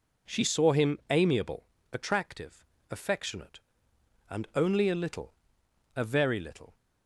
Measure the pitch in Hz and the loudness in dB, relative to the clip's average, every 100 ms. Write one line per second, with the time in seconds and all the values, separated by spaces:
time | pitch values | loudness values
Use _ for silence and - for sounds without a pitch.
0 | _ _ - - - - 156 143 147 143 | _ _ -8 -2 -2 4 4 6 2 0
1 | - 147 180 123 92 - _ _ _ - | 0 2 4 2 0 -8 _ _ _ -10
2 | - 202 - - 76 - _ _ _ - | -2 -2 -2 -14 -16 -18 _ _ _ -10
3 | - 196 - 98 - - _ _ _ _ | -6 -4 -4 -10 -14 -20 _ _ _ _
4 | _ _ _ 104 110 - 175 196 202 175 | _ _ _ -8 -4 0 2 2 2 0
5 | 170 - - _ _ _ _ _ _ - | -4 -8 -12 _ _ _ _ _ _ -6
6 | 110 139 139 113 78 - - _ _ _ | 0 2 2 0 -6 -14 -20 _ _ _